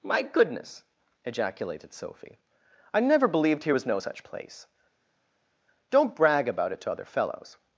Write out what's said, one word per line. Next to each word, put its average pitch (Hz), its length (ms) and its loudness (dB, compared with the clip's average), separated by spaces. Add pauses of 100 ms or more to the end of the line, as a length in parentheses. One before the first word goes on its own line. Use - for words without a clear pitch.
"My - 180 0
goodness!" - 600 -2 (420)
ejaculated 101 680 -6
Sophy. - 460 -16 (540)
"I 202 60 2
never 262 280 4
believed 156 360 2
here 147 120 2
was 127 120 0
no 107 140 0
such - 280 -8
place. - 440 -16 (1200)
Don't 262 260 4
brag 147 320 4
about 92 240 -2
it 85 100 -10
to 104 100 -4
other - 120 -8
fellows." - 520 -6 (220)